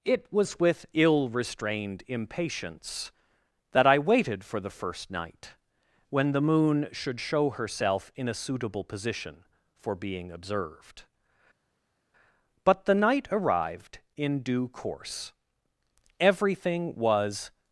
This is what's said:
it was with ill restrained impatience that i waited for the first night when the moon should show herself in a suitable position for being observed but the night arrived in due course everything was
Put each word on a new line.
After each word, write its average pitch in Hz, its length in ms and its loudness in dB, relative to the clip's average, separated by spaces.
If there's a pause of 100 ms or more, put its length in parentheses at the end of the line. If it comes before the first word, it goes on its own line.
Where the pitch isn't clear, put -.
it - 300 0
was 202 260 2
with 175 340 2
ill 156 360 4
restrained 107 760 -4
impatience 117 1040 -6 (600)
that 131 140 4
i 139 140 8
waited 147 440 0
for - 160 -8
the 95 120 -8
first - 400 -8
night - 460 -8 (520)
when 143 220 2
the 139 100 2
moon 151 500 2
should 123 280 -8
show 147 320 0
herself 101 640 -2
in 131 120 -6
a 117 60 -2
suitable 110 500 -6
position 95 600 -8 (300)
for - 180 -6
being 92 380 -6
observed 87 720 -8 (1600)
but 190 220 4
the 196 100 6
night 220 340 2
arrived 90 680 -2 (160)
in 143 260 -2
due 127 280 -2
course - 640 -10 (840)
everything 175 800 2
was 104 560 2 (220)